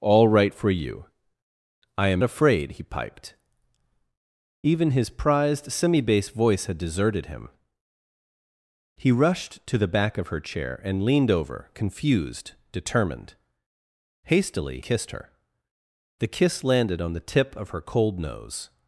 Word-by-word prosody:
All 110 +2 +8
right 105 -2 +5
for 105 - 0
you!" 80 -9 -5 0.9
"I 100 - +2
am 95 -2 +2
afraid!" 125 - +3
he - - -13
piped... - - -10 1.3
Even 165 +1 +3
his 125 -4 +1
prized 145 -2 +1
semi 170 +1 +3
bass 105 -5 +2
voice 110 -3 +1
had 95 - -5
deserted 100 +6 -1
him... - - -14 1.5
He 130 - +2
rushed 165 +8 +1
to 125 - 0
the 105 -4 +1
back 105 +3 0
of - - -5
her - - -4
chair 65 +1 -7
and 95 0 -2
leaned 135 +2 +4
over, 80 -7 -1
confused, 100 - -2 0.2
determined. - - -3 0.9
Hastily 160 - 0
kissed - - -3
her. - - -13 0.9
The - - -1
kiss 180 -2 +1
landed 120 -10 +1
on 85 -1 -4
the 85 - -10
tip 135 -2 +1
of - - -10
her - - -7
cold 110 -6 -1
nose. 75 -3 -9
110 Hz, 140 wpm, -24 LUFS, 95-140 Hz, 1.5 s, All